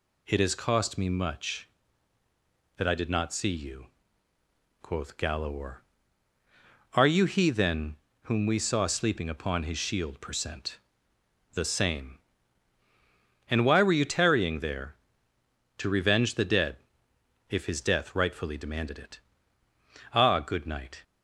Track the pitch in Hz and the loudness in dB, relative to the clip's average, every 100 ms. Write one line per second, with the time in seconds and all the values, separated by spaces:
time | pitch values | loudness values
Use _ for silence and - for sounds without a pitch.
0 | _ _ - 101 95 - - 117 - - | _ _ -2 0 2 0 0 0 0 -4
1 | 92 92 87 73 - - - _ _ _ | -2 0 -2 -4 -8 -8 -12 _ _ _
2 | _ _ _ _ _ _ _ - 90 85 | _ _ _ _ _ _ _ -2 0 0
3 | 85 87 85 - 107 85 71 65 - _ | 0 0 0 -4 -4 -4 -8 -12 -18 _
4 | _ _ _ _ _ _ _ _ - 82 | _ _ _ _ _ _ _ _ -6 -6
5 | 71 - 82 78 76 71 67 65 _ _ | -6 -4 -2 -2 -4 -6 -10 -14 _ _
6 | _ _ _ _ _ _ _ _ _ - | _ _ _ _ _ _ _ _ _ 4
7 | 139 170 190 - 175 107 92 80 76 76 | 6 6 4 4 2 4 2 2 -4 -10
8 | _ _ - 110 104 110 - 113 92 - | _ _ -2 0 2 0 0 0 0 0
9 | 113 98 82 80 98 87 78 80 - 101 | -2 -2 -6 -4 -2 -2 -2 -4 -4 -4
10 | 78 - - - - - - - _ _ | -4 -8 -8 -6 -6 -8 -12 -14 _ _
11 | _ _ _ _ _ - 82 - 95 76 | _ _ _ _ _ -6 -4 0 0 -2
12 | 64 64 _ _ _ _ _ _ _ _ | -10 -18 _ _ _ _ _ _ _ _
13 | _ _ _ _ - 120 120 165 202 156 | _ _ _ _ 0 2 6 6 4 2
14 | 143 - 175 139 87 80 78 67 69 - | 0 2 4 4 2 -2 -4 -6 -10 -16
15 | _ _ _ _ _ _ _ - 101 98 | _ _ _ _ _ _ _ -8 -2 2
16 | 95 104 117 - 95 101 76 65 _ _ | 4 4 4 0 2 2 2 -4 _ _
17 | _ _ _ _ _ 98 - 82 - 85 | _ _ _ _ _ -6 -4 -4 0 0
18 | - 95 90 - 80 73 73 78 76 - | 0 0 -2 -2 -8 -6 -6 -6 -6 -10
19 | - - _ _ _ _ _ _ _ - | -14 -20 _ _ _ _ _ _ _ -20
20 | - 117 123 87 71 90 76 73 67 - | -2 4 4 4 0 -6 -4 -8 -10 -18
21 | _ _ | _ _